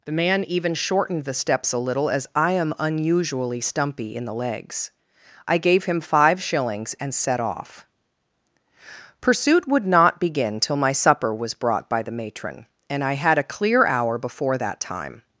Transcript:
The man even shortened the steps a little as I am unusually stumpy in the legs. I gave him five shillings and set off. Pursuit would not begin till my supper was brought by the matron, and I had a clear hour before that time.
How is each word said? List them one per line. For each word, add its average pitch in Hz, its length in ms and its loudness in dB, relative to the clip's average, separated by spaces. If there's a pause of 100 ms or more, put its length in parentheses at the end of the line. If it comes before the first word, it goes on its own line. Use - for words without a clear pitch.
The 151 60 -8
man 180 340 2
even 170 280 -2
shortened 175 520 -2
the 135 80 -6
steps - 400 -2
a 127 40 -2
little 127 320 -2
as 135 240 -2
I 165 200 2
am 160 260 0
unusually 156 800 -2
stumpy 139 540 -4
in 120 100 -6
the 110 80 -6
legs. 117 580 -8 (560)
I 170 100 2
gave 180 280 4
him 170 160 -2
five 156 400 4
shillings 117 580 -4
and 139 140 -6
set 127 260 -2
off. - 460 -6 (1400)
Pursuit 294 460 4
would 269 180 2
not 175 340 6
begin 131 400 0
till 143 160 0
my 139 160 2
supper 139 420 4
was 113 200 -6
brought 113 340 0
by 113 140 -2
the 110 100 -8
matron, 110 540 -10 (240)
and 143 140 -4
I 139 100 -2
had 151 240 4
a 143 60 2
clear 226 420 2
hour 120 320 0
before 131 400 -4
that 110 220 -4
time. 85 420 -10 (180)